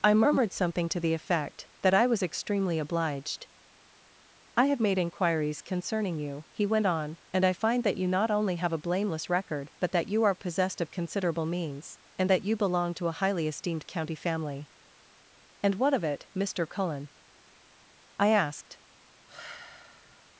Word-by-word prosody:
I 210 0 +8
murmured 225 -1 +5
something 175 -2 0
to 175 - -1
the 165 -1 +1
effect 160 -2 -2 0.2
that 190 -1 +6
I 225 +6 +7
was 230 -5 +1
extremely 185 -1 -1
obliged. 155 - -3 1.1
"I 250 +3 +6
have 285 -3 +1
made 200 -4 +3
inquiries 165 -4 0
concerning 185 -1 -2
you," 145 0 -6
he 210 - -1
went 215 0 +2
on, 160 -3 -1 0.2
"and 185 0 +3
I 185 - +6
find 225 +6 +1
that 205 - +1
you 185 0 0
not 190 +5 +2
only 210 -3 +1
have 175 0 -1
a 165 - 0
blameless 175 0 -2
record 160 -6 -2
but 180 - -1
that 175 -3 +1
you 220 +3 +2
are 200 -2 +5
possessed 185 0 -2
of 170 - -2
considerable 170 -2 -2
means, 160 -3 -5 0.2
and 185 0 +2
that 190 -1 +4
you 220 +3 +1
belong 175 -4 +1
to 170 -1 -2
a 165 +2 -5
highly 190 -5 +1
esteemed 155 +1 -4
county 160 -2 -4
family." 150 -4 -4 0.9
"And 200 -1 +3
what 270 +9 +2
of 270 - +2
it, 150 -3 -3
Mister 190 -3 -1
Cullen?" 155 -6 -4 1.1
I 205 - +6
asked. 195 -9 +1
180 Hz, 170 wpm, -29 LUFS, 160-200 Hz, 1.1 s, I